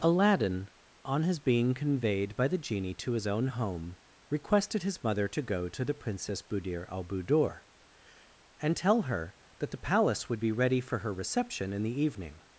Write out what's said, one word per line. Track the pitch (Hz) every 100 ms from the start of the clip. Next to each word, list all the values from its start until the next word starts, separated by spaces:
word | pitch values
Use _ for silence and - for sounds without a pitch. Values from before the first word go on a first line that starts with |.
Aladdin, | 170 180 202 185 101 92 95 - - -
on | 131 143
his | 165 165
being | 135 120 123
conveyed | 127 147 139 117 98 101
by | 101 135
the | 175
genie | - 101 95
to | 92 -
his | 120 104
own | 104 131
home, | 117 107 87 85 92 - - -
requested | 151 - 208 - 208
his | 180 -
mother | 113 101 101
to | -
go | 123 92 90
to | -
the | 123
Princess | 147 - 98 - 98
Buddir | - 104 90 87 87
al | 95
Buddoor, | 87 95 90 151 120 - - - - - - - - - - -
and | 151 170
tell | 185 233
her | 139 95 85 - - -
that | -
the | -
palace | 135 196 180 104 -
would | 113
be | 110
ready | 110 127 127
for | 127 113
her | 107
reception | 95 92 247 240 - 95
in | 101
the | 110 127
evening. | 151 107 80 78 -